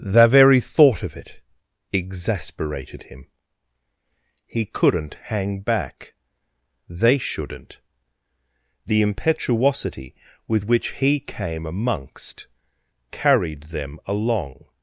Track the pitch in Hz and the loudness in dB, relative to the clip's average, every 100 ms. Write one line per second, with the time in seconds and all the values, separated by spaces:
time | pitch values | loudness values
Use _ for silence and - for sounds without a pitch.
0 | 98 110 117 135 135 131 - - 143 107 | 4 6 8 8 8 6 2 6 6 6
1 | 85 - - - _ _ _ _ _ 98 | -6 -8 -16 -20 _ _ _ _ _ -4
2 | 90 92 101 98 - - 78 71 65 71 | -4 -4 -2 -2 -6 -6 -4 -4 -8 -14
3 | - 67 67 _ _ _ _ _ _ _ | -14 -16 -18 _ _ _ _ _ _ _
4 | _ _ _ _ _ 117 107 - 160 90 | _ _ _ _ _ -4 -4 2 2 2
5 | 76 - - 110 98 98 98 110 69 _ | -6 -12 -6 -4 -2 -4 -2 -2 -4 _
6 | - _ _ _ _ _ _ _ - 87 | -20 _ _ _ _ _ _ _ -14 0
7 | 113 139 - - 71 67 - - _ _ | 2 2 -2 -6 -8 -10 -14 -20 _ _
8 | _ _ _ _ _ _ _ _ - 107 | _ _ _ _ _ _ _ _ 0 2
9 | 104 101 160 156 - 113 135 135 92 - | 2 0 -2 -2 -2 2 2 0 -6 -8
10 | 67 _ _ _ - 110 101 117 - - | -14 _ _ _ -2 -2 2 0 0 -2
11 | 139 147 - - 92 80 80 90 123 82 | -2 -2 -6 -8 -6 -4 -4 -4 -2 -4
12 | 67 - - - - _ _ _ _ _ | -6 -8 -8 -8 -16 _ _ _ _ _
13 | _ - 147 131 85 73 73 82 69 73 | _ -4 2 2 2 -6 -8 -6 -6 -10
14 | - 104 113 110 69 65 - _ | -6 -2 -2 -2 -6 -12 -20 _